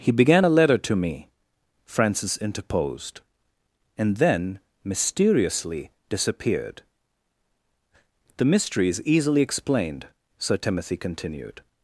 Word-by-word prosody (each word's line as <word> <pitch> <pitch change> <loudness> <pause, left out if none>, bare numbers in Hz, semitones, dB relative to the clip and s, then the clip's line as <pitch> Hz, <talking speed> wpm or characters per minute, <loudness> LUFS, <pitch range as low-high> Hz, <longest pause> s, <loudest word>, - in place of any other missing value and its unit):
"He 125 - +2
began 155 +10 +6
a 165 -3 +5
letter 160 -3 +6
to 110 - -2
me," 85 -6 -4 0.5
Francis 105 -3 0
interposed, 105 -2 -5 0.8
"and 105 -2 0
then 95 +2 +1 0.2
mysteriously 190 - 0 0.2
disappeared." 480 +2 -3 1.5
"The - - +1
mystery 120 - +2
is 90 - -2
easily 150 -2 +3
explained," 105 - -2 0.3
Sir - - -1
Timothy 90 0 -4
continued. 80 -5 -10
105 Hz, 100 wpm, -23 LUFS, -, 1.5 s, began